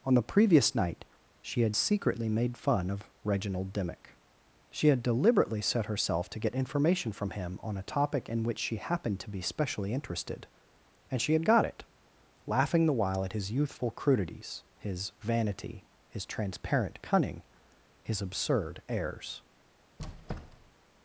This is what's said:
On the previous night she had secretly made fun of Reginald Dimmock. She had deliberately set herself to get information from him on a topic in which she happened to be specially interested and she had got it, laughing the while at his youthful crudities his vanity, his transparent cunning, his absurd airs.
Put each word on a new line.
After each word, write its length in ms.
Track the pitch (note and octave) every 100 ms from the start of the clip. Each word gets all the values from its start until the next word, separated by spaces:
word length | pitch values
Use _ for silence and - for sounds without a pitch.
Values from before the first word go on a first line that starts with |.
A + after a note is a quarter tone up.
On 120 | C3+
the 80 | B2+
previous 500 | - - A3 D#3+ -
night 320 | B2 F2 - - _ _ _
she 180 | - B2
had 140 | A2+
secretly 560 | G#2+ - G#3 - A2+ A2+
made 260 | A2 B2 A#2+
fun 340 | - A2 F2+
of 200 | G2+ - _
Reginald 520 | G#2+ G2 G#2 F#2 F#2+
Dimmock. 420 | G2+ F2+ - - - _ _ _ _ _
She 160 | - D3+
had 140 | C3
deliberately 580 | B2 A#2 F#3+ A#3 - G#2+
set 260 | - A#2+ G#2+
herself 440 | G#2 - F2 -
to 100 | A2
get 140 | A#2
information 580 | C3 C3 C#3+ D3+ F3+ A2+
from 200 | - G2+
him 280 | G2+ F2+ F2+
on 140 | A2 G2+
a 60 |
topic 480 | - C#3+ C#3+ C#3 -
in 140 | A#2
which 140 | A2+ A#2
she 180 | - A2
happened 440 | - E3+ A#2+ G2
to 100 | -
be 120 | G2
specially 500 | - - D3+ - G2
interested 560 | C3 - - - F2+ - _ _ _ _ _ _
and 80 | B2
she 140 | -
had 100 | D#3
got 220 | E3 A3+ E2
it, 180 | - - _ _ _ _ _ -
laughing 400 | A#2 C#3 E3+ E3
the 80 |
while 300 | B2+ F#2+ F#2+ F#2+
at 80 |
his 180 | F2 F#2
youthful 380 | A#2+ D3 - A#2+
crudities 760 | - - A#2+ F2 - - - _ _
his 340 | G#2+ F2+ G2 _
vanity, 680 | G#2 A#2 G#2+ G2 F#2+ F#2 _ _ _
his 160 | G2+
transparent 800 | - - G2 - - C#3 G2+ -
cunning, 400 | - F#3+ G#2+ E2+ - _ _ _ _ _
his 200 | - G#2+
absurd 600 | F#2 - - B2+ E2 D#2+ -
airs. 540 | A2+ D#2+ - - - _ _ _ _ _ _ - - - - - - - _ _ _